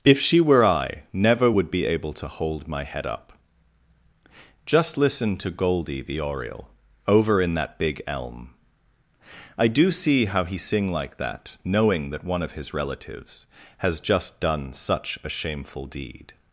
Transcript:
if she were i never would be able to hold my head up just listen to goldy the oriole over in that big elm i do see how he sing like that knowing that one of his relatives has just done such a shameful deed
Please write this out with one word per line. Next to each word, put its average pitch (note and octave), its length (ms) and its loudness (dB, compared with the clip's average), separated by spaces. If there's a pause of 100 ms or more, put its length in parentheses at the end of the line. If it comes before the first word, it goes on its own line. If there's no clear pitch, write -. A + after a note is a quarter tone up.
if C#3 160 8
she E3+ 220 4
were C#3 240 6
i D2+ 380 0 (100)
never A#2 380 4
would G2+ 220 2
be F2+ 140 0
able D2+ 300 -2
to - 140 -10
hold D#2 400 -6
my C#2+ 160 -6
head C#2 200 -8
up - 280 -10 (1300)
just D#3+ 320 2
listen B2 420 0
to F#2+ 120 -4
goldy D#2+ 500 -2
the C#2+ 200 -6
oriole C2 480 -8 (400)
over G#2+ 320 4
in E2+ 140 0
that D2+ 240 -4
big D#2 280 -2
elm B1 440 -10 (1040)
i A#2 100 2
do C#3+ 240 6
see C#3 360 2
how F#2+ 180 0
he F#2 120 -6
sing G2 360 0
like D2 240 -6
that - 480 -8
knowing F#2 460 2
that D2 120 -6
one F2 200 -2
of D2+ 100 -6
his D2 200 -10
relatives - 760 -8 (320)
has F2 200 -2
just - 400 -2
done D2 340 -2
such - 520 -4
a D2+ 40 -8
shameful C#2+ 580 -8
deed C2 460 -12 (200)